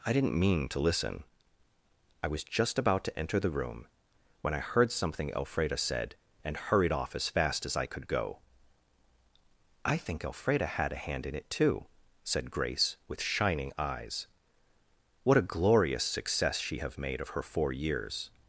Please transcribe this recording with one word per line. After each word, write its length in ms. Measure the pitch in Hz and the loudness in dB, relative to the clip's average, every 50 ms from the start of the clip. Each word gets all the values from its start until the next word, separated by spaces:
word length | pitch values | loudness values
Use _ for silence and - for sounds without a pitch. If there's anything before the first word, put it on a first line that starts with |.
| - | 0
I 80 | 104 117 | 2 2
didn't 260 | 139 135 95 62 82 | 2 2 2 2 4
mean 280 | 92 98 92 78 67 65 | 4 4 4 2 0 -2
to 100 | - 67 | -2 2
listen. 440 | 73 82 - - - 55 50 50 - _ _ _ _ _ _ _ _ _ _ _ _ _ _ _ _ _ _ _ - | 2 2 2 2 -4 -4 -6 -8 -12 _ _ _ _ _ _ _ _ _ _ _ _ _ _ _ _ _ _ _ -4
I 40 | |
was 160 | 80 76 76 - | -2 -2 -4 -6
just 360 | - - - 113 - - - | -4 0 0 2 2 2 2
about 240 | 123 110 95 95 - | 4 4 2 4 0
to 160 | - - - | -4 -4 -4
enter 200 | 80 - - 101 | -4 0 0 0
the 120 | 98 92 | 0 0
room 360 | 76 69 65 60 57 57 57 _ _ _ _ _ _ _ _ _ _ _ | 0 0 -4 -4 -6 -10 -14 _ _ _ _ _ _ _ _ _ _ _
when 120 | - 76 76 | -4 -2 -2
I 60 | 71 | -2
heard 320 | - - - 120 120 117 | -6 2 4 4 4 4
something 400 | - - 95 85 78 - 78 73 - | 2 -2 -2 -2 -2 -2 -4 -4 -2
Elfreda 420 | - 69 - - - 80 73 - | -4 -4 -2 0 0 0 0 0
said 380 | - - - 67 58 57 - - _ _ _ _ _ _ | -2 -2 -2 -2 -2 -4 -6 -8 _ _ _ _ _ _
and 140 | 76 76 | -6 -6
hurried 340 | - - - 113 101 90 80 | -6 0 2 4 4 4 4
off 240 | 73 69 64 - - | 2 -2 -2 -4 -6
as 140 | 69 - - | -6 -6 0
fast 360 | - 90 80 73 - - - | 2 2 2 2 0 -4 -6
as 120 | - - | -2 -2
I 80 | 67 64 | -2 -2
could 220 | - - - 65 | -4 -6 -10 -4
go." 320 | - 78 62 55 50 50 - _ _ - _ - _ _ _ _ _ _ _ _ _ _ _ _ _ _ _ _ _ _ _ _ _ _ _ _ | -2 -2 -2 -2 -4 -8 -12 _ _ -20 _ -20 _ _ _ _ _ _ _ _ _ _ _ _ _ _ _ _ _ _ _ _ _ _ _ _
"I 120 | - 143 | -2 -2
think 260 | 170 - - 85 - - | -2 -2 -6 -6 -4 -6
Elfreda 420 | 67 - - - - 143 139 87 | -8 -8 -4 -2 0 0 0 0
had 260 | 76 - - 80 71 | -2 0 -2 -2 -2
a 40 | 73 | -2
hand 300 | 67 - - 71 65 65 | -6 -6 -6 -6 -4 -4
in 100 | 69 69 | -6 -6
it, 140 | - - _ | -8 -8 _
too," 360 | - - 151 143 95 - - - _ _ _ _ _ _ _ | 0 2 2 2 2 0 -6 -14 _ _ _ _ _ _ _
said 280 | - - 73 64 64 | -4 -4 -2 -4 -4
Grace, 460 | - 76 65 62 65 - - - - _ _ | -4 -2 -2 -2 0 0 -2 -2 -2 _ _
with 140 | - - - | -12 -8 -6
shining 520 | - - - - 107 98 85 73 67 67 - | -4 -2 0 2 2 2 2 0 -2 -6 -4
eyes. 500 | - 76 71 65 58 58 55 - - - _ _ _ _ _ _ _ _ _ _ _ _ _ _ _ _ _ _ _ _ | -4 -2 -2 -2 -6 -8 -8 -8 -10 -10 _ _ _ _ _ _ _ _ _ _ _ _ _ _ _ _ _ _ _ _
"What 140 | 127 135 | 6 6
a 60 | 131 | 6
glorious 600 | 95 92 - 85 87 101 113 113 90 71 65 60 - | 6 4 -2 2 6 8 8 8 6 4 2 -2 -2
success 540 | - - - - - - - - 73 - - | -4 -4 -4 -4 -4 0 2 2 2 0 -2
she 200 | - - - - | -4 -4 -6 -4
have 200 | - 69 - - | -4 -6 -6 -4
made 220 | 69 67 65 62 | -4 -4 -4 -4
of 100 | 69 - | -6 -4
her 120 | - 80 | -4 -6
four 300 | 76 - - 85 76 69 | -6 -2 0 0 0 0
years. 580 | 65 65 73 80 73 58 53 50 - - - - - _ _ | 0 -2 -2 -2 -2 -2 -4 -6 -8 -10 -10 -12 -16 _ _